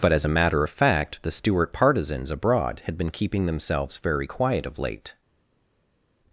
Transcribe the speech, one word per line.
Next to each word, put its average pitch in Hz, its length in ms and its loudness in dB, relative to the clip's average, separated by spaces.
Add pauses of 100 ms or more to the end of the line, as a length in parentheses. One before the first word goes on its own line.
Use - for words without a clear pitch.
But 90 100 4
as 78 140 4
a 78 60 0
matter 80 340 2
of 76 80 -2
fact 92 540 0
the 82 60 -2
Stuart 90 420 2
partisans 76 580 0
abroad 80 540 0
had 82 120 -6
been 85 140 0
keeping 98 360 -2
themselves 76 520 -2
very 71 300 -2
quiet 110 400 -2
of 64 120 -8
late. 57 380 -6 (1160)